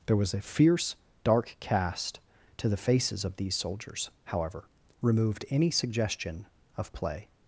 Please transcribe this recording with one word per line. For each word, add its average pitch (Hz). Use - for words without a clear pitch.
There 113
was 104
a 101
fierce, -
dark 117
cast -
to 117
the 104
faces 123
of 92
these 95
soldiers, -
however, 82
removed 113
any 151
suggestion 104
of -
play. -